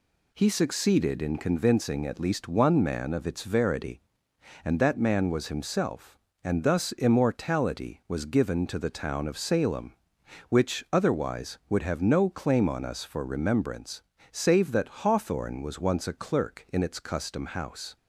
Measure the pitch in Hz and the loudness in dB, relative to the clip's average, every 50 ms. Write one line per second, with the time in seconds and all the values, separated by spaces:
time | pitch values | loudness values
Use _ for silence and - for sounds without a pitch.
0 | _ _ _ _ _ _ _ - 196 208 - - 170 139 - - - 202 196 - | _ _ _ _ _ _ _ 2 2 2 4 2 0 0 0 0 2 4 4 4
1 | 82 73 67 64 78 76 78 78 - 90 87 80 85 120 120 110 - - 73 73 | 4 2 -2 -2 -2 -2 -2 -2 0 0 0 2 4 4 4 4 2 -2 -4 -4
2 | 73 69 62 - 82 90 101 - - - 85 104 127 151 170 151 98 76 65 60 | -4 -4 -4 -2 -2 -2 -2 -2 -6 -2 2 2 4 4 4 4 2 2 0 -2
3 | 64 71 82 85 80 85 80 - - 92 98 117 120 101 73 64 - 65 60 - | -4 -4 -4 -4 -4 -6 -8 -8 -8 -2 0 0 2 2 -2 -2 -6 -10 -12 -14
4 | _ _ _ _ _ _ _ _ _ - - - - 80 85 82 127 147 - 123 | _ _ _ _ _ _ _ _ _ -20 -20 -10 -2 -2 0 2 2 0 2 2
5 | 117 113 107 101 95 90 82 80 - - 78 73 73 - - 196 175 104 - - | 0 2 2 2 0 0 -2 -4 -6 -6 -8 -8 -8 -4 -4 -4 -4 -4 -6 -10
6 | - - _ _ _ _ _ _ _ 90 87 85 82 139 175 180 - - - - | -18 -20 _ _ _ _ _ _ _ -2 -2 2 2 2 2 2 -2 -6 -4 0
7 | 127 120 117 123 127 117 - - - - 165 160 131 82 67 - 64 58 57 _ | 4 4 6 6 4 2 0 -4 -4 -2 0 0 0 -2 -2 -6 -10 -12 -12 _
8 | _ - 85 80 76 76 80 139 131 92 85 85 90 - - 82 78 80 - - | _ -6 -6 -6 -4 0 2 2 2 4 2 0 0 -2 -2 -4 -4 -4 -6 -4
9 | - 78 69 71 73 78 69 - - - 175 170 156 107 78 62 60 62 - _ | -6 -4 -2 -2 -4 -4 -6 -6 -2 0 0 2 2 0 -2 -4 -8 -12 -18 _
10 | _ _ _ _ _ _ - - - _ 120 123 123 - - - - _ - 180 | _ _ _ _ _ _ -20 -20 -6 _ 4 4 4 4 -2 -10 -6 _ 0 2
11 | 196 170 107 76 69 65 62 62 67 - - - _ _ 101 101 - 90 85 76 | 4 2 2 0 -2 -4 -4 -6 -8 -10 -14 -16 _ _ 0 0 2 0 -2 2
12 | 90 104 143 180 202 185 - - - 147 131 123 104 80 65 64 65 62 58 - | 4 4 6 6 4 2 -2 -2 0 2 4 4 4 2 0 -2 -6 -6 -8 -10
13 | - - - 80 67 64 67 71 78 95 120 113 73 69 60 58 57 - - - | -12 -8 -6 -6 -4 -4 -4 -2 0 2 2 2 0 -2 -6 -8 -10 -14 -14 -16
14 | _ _ _ _ - _ - - - 156 170 196 190 139 113 107 - - - - | _ _ _ _ -20 _ -10 0 2 4 4 4 4 2 0 0 0 -2 -8 -2
15 | - 202 226 214 - - 85 67 60 60 60 65 73 76 69 - 85 92 92 85 | 0 0 0 0 0 -2 -4 -4 -4 -6 -6 -6 -8 -8 -8 -2 0 0 0 0
16 | - 87 - _ - - 160 143 90 - _ - - _ - 92 90 82 - - | -2 -6 -8 _ -6 -2 -2 -2 -2 -2 _ -20 -14 _ -2 0 0 0 -4 -10
17 | _ - 90 76 - - - - 69 - - 92 78 60 - - - - - _ | _ -6 -6 -6 -6 -6 -8 -8 -8 -6 -6 -8 -8 -8 -10 -14 -14 -14 -14 _
18 | _ | _